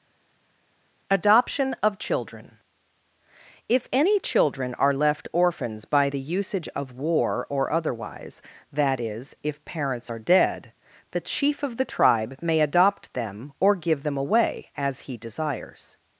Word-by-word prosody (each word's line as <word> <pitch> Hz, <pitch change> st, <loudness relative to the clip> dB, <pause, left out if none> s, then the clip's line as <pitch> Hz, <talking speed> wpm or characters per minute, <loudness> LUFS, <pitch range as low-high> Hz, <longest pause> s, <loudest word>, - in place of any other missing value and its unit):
Adoption 230 Hz, -, +4 dB
of 210 Hz, -2 st, +2 dB
Children -, -, -5 dB, 1.1 s
If 250 Hz, +1 st, +2 dB
any 360 Hz, +11 st, +4 dB
children 130 Hz, -, +1 dB
are 140 Hz, 0 st, +3 dB
left 150 Hz, +2 st, 0 dB
orphans 135 Hz, -12 st, 0 dB
by 140 Hz, -1 st, +3 dB
the 140 Hz, 0 st, -3 dB
usage 180 Hz, +5 st, -2 dB
of 135 Hz, -3 st, -6 dB
war 155 Hz, +6 st, 0 dB
or 140 Hz, 0 st, -1 dB
otherwise, 125 Hz, -10 st, -4 dB, 0.3 s
that 140 Hz, -3 st, +1 dB
is, 115 Hz, +4 st, -4 dB
if 150 Hz, 0 st, -5 dB
parents 135 Hz, -7 st, -3 dB
are 115 Hz, -1 st, -5 dB
dead, 180 Hz, +12 st, +2 dB, 0.4 s
the -, -, -3 dB
chief 290 Hz, +1 st, +1 dB
of 255 Hz, -5 st, -3 dB
the 260 Hz, -, +1 dB
tribe 115 Hz, -, +2 dB
may 160 Hz, -2 st, +2 dB
adopt 175 Hz, +3 st, +3 dB
them 115 Hz, +2 st, -6 dB
or 200 Hz, +2 st, +5 dB
give 160 Hz, -5 st, -1 dB
them 145 Hz, -2 st, -2 dB
away 220 Hz, +12 st, +1 dB
as 140 Hz, -1 st, -1 dB
he 130 Hz, -3 st, -8 dB
desires. 125 Hz, +6 st, -5 dB
150 Hz, 135 wpm, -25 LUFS, 130-190 Hz, 1.1 s, or